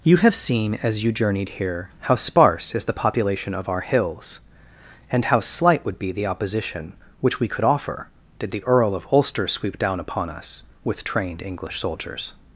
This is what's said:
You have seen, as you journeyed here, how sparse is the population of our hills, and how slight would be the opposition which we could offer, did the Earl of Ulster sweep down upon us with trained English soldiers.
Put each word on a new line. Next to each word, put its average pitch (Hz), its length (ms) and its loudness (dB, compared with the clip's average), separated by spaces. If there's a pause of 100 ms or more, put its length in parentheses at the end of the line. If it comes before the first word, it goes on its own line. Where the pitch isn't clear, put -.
You 170 140 8
have 202 160 6
seen, 110 480 0
as 110 220 -2
you 113 80 2
journeyed 101 480 -2
here, 90 320 -4 (100)
how - 140 4
sparse - 580 4
is 110 120 -2
the - 160 -4
population 104 520 0
of 95 160 -6
our 92 120 -2
hills, - 580 -2 (720)
and 127 140 2
how 117 160 2
slight - 440 2
would 98 140 -6
be 95 120 -4
the 101 140 -4
opposition 95 680 -4 (260)
which - 200 0
we 120 80 0
could - 160 -4
offer, 123 440 0 (320)
did 104 100 -6
the 101 140 -6
Earl 120 320 4
of 87 180 -6
Ulster 135 340 2
sweep - 300 -2
down 95 220 0
upon 85 320 -6
us - 320 -10 (200)
with - 200 -4
trained 87 400 -4
English - 360 -8
soldiers. - 540 -6 (220)